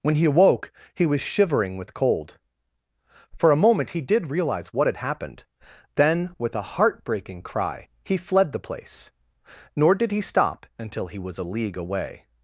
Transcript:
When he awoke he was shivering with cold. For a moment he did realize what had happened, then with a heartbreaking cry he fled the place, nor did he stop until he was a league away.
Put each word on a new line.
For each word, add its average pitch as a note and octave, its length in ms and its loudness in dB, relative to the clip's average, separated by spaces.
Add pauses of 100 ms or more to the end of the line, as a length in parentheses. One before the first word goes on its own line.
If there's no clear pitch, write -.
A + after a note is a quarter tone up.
When D3+ 120 2
he D#3 100 2
awoke D3+ 460 4 (240)
he F3 100 2
was C#3+ 160 0
shivering A#2+ 560 0
with F#2 160 -10
cold. G2 460 -2 (960)
For E3 140 4
a D3 40 6
moment F3 360 2
he E3+ 100 -4
did E3+ 300 -2
realize C3+ 420 -4
what C#3+ 140 2
had A2 100 0
happened, G2+ 480 -8 (520)
then E3+ 420 2
with A#2 180 -4
a G#2 60 -2
heartbreaking G2+ 800 -2
cry F2 460 -6 (160)
he F#3+ 120 -2
fled F#3 360 2
the - 60 -6
place, - 520 -12 (680)
nor D3+ 180 4
did G3+ 160 -2
he G#3 120 -2
stop A#2+ 420 -2 (140)
until A2 300 -8
he G2+ 100 -10
was F2+ 200 -8
a F#2 60 -6
league G2+ 320 -4
away. F2 500 -6 (180)